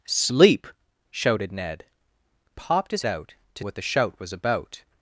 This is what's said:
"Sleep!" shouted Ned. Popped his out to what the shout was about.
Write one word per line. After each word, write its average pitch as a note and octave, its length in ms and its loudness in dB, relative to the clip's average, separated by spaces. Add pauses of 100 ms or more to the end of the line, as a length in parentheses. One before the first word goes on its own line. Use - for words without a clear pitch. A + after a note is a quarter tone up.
"Sleep!" D3 600 4 (440)
shouted G2 400 0
Ned. F2+ 340 -8 (720)
Popped - 360 -2
his G#3 140 -4
out - 280 -6 (200)
to - 100 -12
what G2+ 160 -8
the F#2+ 60 -8
shout A#2 380 -2
was F#2 120 -12
about. G#2 520 -4 (200)